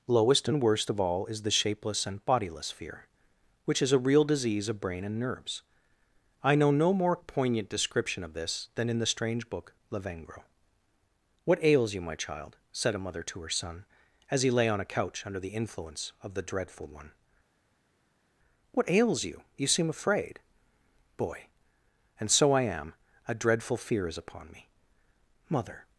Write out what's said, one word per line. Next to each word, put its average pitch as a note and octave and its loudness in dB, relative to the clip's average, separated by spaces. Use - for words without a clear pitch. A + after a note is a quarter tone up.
Lowest A#2+ 4
and C#3+ 2
worst G#2+ 2
of G#2 -2
all F#2 0
is G#2+ -8
the G#2 0
shapeless - -2
and G2 -10
bodiless F#2+ 0
fear, - -14
which D3+ 0
is C3 4
a C3+ 6
real C#3 6
disease A#2+ 0
of A2 -4
brain F2+ -4
and G#2+ -4
nerves. - -6
I C#3 6
know D3 6
no D#3 4
more F3+ 2
poignant A#2+ -2
description - -2
of D#2+ -12
this - -8
than A#2 -2
in A#2 0
the A2+ 0
strange A#2 -2
book - -10
Lavengro: F#2 -10
"'What F3+ 2
ails C3 6
you, F#2+ -4
my E2 -6
child,' D2 -10
said A2+ -2
a G2 -4
mother F2+ -8
to - -10
her E2 -12
son, F2 -6
as C#3 2
he C3 4
lay B2 4
on G#2+ 2
a F#2 -4
couch - -4
under G2 -6
the F#2+ -8
influence G2 -8
of G2+ -12
the F#2+ -4
dreadful F2+ -6
one; D2+ -18
'what - -2
ails G3 2
you? D#2 -8
you C#3 -2
seem E3 2
afraid!' D#3+ -2
"Boy. F2 -6
And G#2+ -6
so C#3+ 6
I C3 4
am; D#2+ -4
a A#2+ -4
dreadful A2+ 2
fear G2+ -2
is E2 -6
upon D#2+ -14
me. - -20
"Mother. - -4